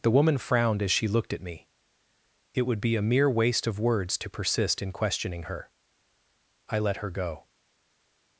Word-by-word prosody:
The 115 - +4
woman 145 +3 +5
frowned 120 -4 +2
as 100 -2 +1
she 110 - +3
looked 115 +2 0
at - - -7
me. 85 -3 -11 0.9
It 125 - +2
would 120 -4 -2
be 115 0 +2
a 110 - 0
mere 125 +7 +4
waste 115 -1 +2
of 105 -3 -2
words 110 -5 +1
to - - -7
persist - - +1
in 95 -1 -5
questioning 85 -2 -2
her. - - -9 1.0
I 110 - 0
let 100 -2 0
her 105 -2 -6
go. 90 -4 -5
110 Hz, 180 wpm, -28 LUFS, 100-120 Hz, 1.0 s, woman